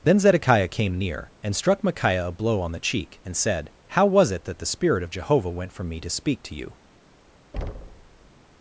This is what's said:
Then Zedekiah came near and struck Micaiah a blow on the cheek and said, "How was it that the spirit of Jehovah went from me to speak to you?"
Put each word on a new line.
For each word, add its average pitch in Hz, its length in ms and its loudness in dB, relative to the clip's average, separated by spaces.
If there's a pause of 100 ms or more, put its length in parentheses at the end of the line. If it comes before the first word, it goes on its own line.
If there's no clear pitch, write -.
Then 180 140 6
Zedekiah 147 520 6
came 95 280 -2
near 90 320 -6 (140)
and 101 120 -2
struck - 280 0
Micaiah 92 460 0
a - 20 -8
blow 107 280 -2
on 85 120 -4
the 82 80 -8
cheek - 440 -6
and 90 140 -8
said, 85 340 -4 (180)
"How 196 180 2
was 185 240 4
it 90 140 -6
that 90 120 -8
the - 80 -12
spirit 123 380 -2
of 85 80 -8
Jehovah 95 400 0
went 90 240 -8
from 90 160 -8
me 80 100 -8
to 90 80 -10
speak - 360 -4
to - 120 -14
you?" 65 200 -12 (1900)